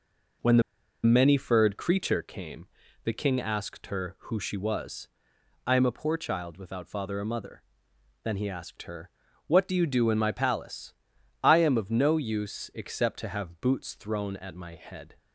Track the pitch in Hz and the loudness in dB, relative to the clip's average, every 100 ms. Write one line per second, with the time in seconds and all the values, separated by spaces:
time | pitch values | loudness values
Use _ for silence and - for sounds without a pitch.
0 | _ _ _ _ 120 120 - _ _ _ | _ _ _ _ 4 6 4 _ _ _
1 | 113 120 135 143 - 117 107 104 - 190 | 4 6 6 4 4 4 4 2 0 0
2 | - 90 - - 82 67 92 _ _ _ | 0 -2 -2 -12 -10 -12 -16 _ _ _
3 | - 110 139 127 101 107 - - - 98 | -6 -2 0 0 -2 -4 -4 -14 -8 -6
4 | 90 - - 110 - 95 104 98 67 - | -6 -10 -6 -4 -4 -4 -2 -4 -6 -14
5 | - _ _ _ _ _ - 127 127 - | -16 _ _ _ _ _ 0 4 2 0
6 | 151 160 - 92 87 82 95 92 90 101 | -4 -4 -4 -6 -6 -12 -10 -10 -8 -6
7 | 98 101 104 117 - - _ _ _ _ | -4 -4 -2 -4 -6 -18 _ _ _ _
8 | _ _ 113 98 104 90 87 - - 85 | _ _ -4 -2 -2 -4 -10 -14 -12 -12
9 | - _ _ _ _ 170 185 180 165 127 | -14 _ _ _ _ 2 4 0 2 2
10 | 113 107 107 107 131 104 - - - _ | 4 2 0 0 -2 -2 -6 -16 -18 _
11 | _ _ _ _ 139 165 160 120 98 113 | _ _ _ _ 4 6 6 2 0 2
12 | 143 160 113 107 104 - - 113 - - | 2 2 0 -2 -4 -8 -12 -12 -12 -2
13 | 117 - 104 104 90 85 127 135 - - | -2 -2 -8 -6 -8 -2 0 0 -4 -12
14 | 104 107 101 95 95 87 87 85 - 85 | -4 -2 -2 -6 -10 -10 -12 -12 -14 -14
15 | 71 - _ | -14 -20 _